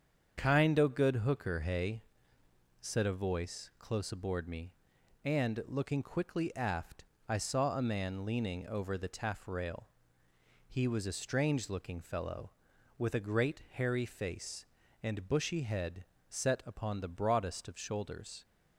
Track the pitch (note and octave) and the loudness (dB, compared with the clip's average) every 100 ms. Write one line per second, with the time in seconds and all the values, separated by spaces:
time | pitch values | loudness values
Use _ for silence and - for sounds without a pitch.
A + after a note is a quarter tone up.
0 | _ _ _ - C3+ C#3+ D#3 D3+ D3 B2+ | _ _ _ 0 6 8 8 6 6 6
1 | C3+ B2+ A2+ C#3 F#2+ E2 E2 F2 F#2 A2+ | 4 4 2 2 0 0 2 2 2 -2
2 | - _ _ _ _ _ _ _ - - | -10 _ _ _ _ _ _ _ -2 2
3 | G2+ F#2 G2 F2 F2 - - _ - A2 | 2 2 0 0 -2 -6 -14 _ -4 -2
4 | - F#2+ F#2+ F2+ E2+ E2 F2+ _ _ _ | -2 -4 -2 -2 -2 -8 -8 _ _ _
5 | _ _ C#3 D3+ A#2+ A2 - C3 - C#3+ | _ _ 0 2 2 0 -2 -4 0 -2
6 | - - F3 F3 E3 - A#2 E2+ - - | -2 -4 -2 -2 -4 -2 0 -2 -4 -18
7 | - _ - G#2+ - C3+ C#3 A#2+ A#2+ G#2 | -20 _ -4 -2 0 2 2 2 0 0
8 | F#2+ F#2+ G2+ A#2+ A2 F2+ - G#2+ F#2+ F#2+ | -2 -2 -2 0 0 -2 -2 -4 -2 -2
9 | F2+ - A2 G2 - F2+ F2 - - _ | -4 -4 -4 -4 -4 -4 -2 -6 -14 _
10 | _ _ _ _ _ _ _ C3 B2+ A#2 | _ _ _ _ _ _ _ 0 2 0
11 | G2 - - B2+ D3+ C#3+ G2+ F#2 - F2 | -2 -6 -2 2 2 2 0 -6 -4 -10
12 | - F2 E2+ E2+ - _ _ _ _ - | -4 -4 -4 -6 -10 _ _ _ _ -2
13 | A#2 A#2+ G#2 A2 C3 - - - B2+ B2 | 0 0 2 2 2 0 -12 -2 0 0
14 | A#2+ - F#2 - - - - _ _ _ | -2 -4 -4 -4 -10 -12 -14 _ _ _
15 | A2 G#2 F#2+ D3 - E3+ A#2+ G#2 E2+ F2+ | -4 -4 0 0 0 -4 -2 -2 -2 -6
16 | - _ _ - C3 B2+ - - A2 G#2 | -16 _ _ -2 0 0 -2 -6 -4 -4
17 | F2+ E2+ G#2 A#2 F#2+ - - - - G#2 | -6 0 4 4 2 -6 -10 -10 -4 -4
18 | G2+ E2 - - _ _ _ | -4 -10 -12 -16 _ _ _